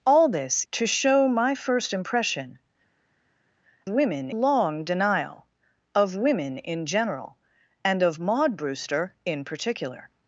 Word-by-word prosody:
All 305 +5 +7
this, 130 - 0
to 230 - 0
show 270 +5 +4
my 250 +2 +2
first 250 -3 -1
impression, 185 - -2 1.3
women 210 - 0
long 225 - +1
denial 190 +5 -1 0.5
of 205 -2 +3
women 195 - 0
in 165 +1 -6
general 210 +8 -2 0.5
and 190 -1 +2
of 170 -3 +2
Maud 225 - +1
Brewster 145 +4 -4
in 150 -6 -4
particular. 225 - -6
200 Hz, 115 wpm, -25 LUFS, 160-250 Hz, 1.3 s, All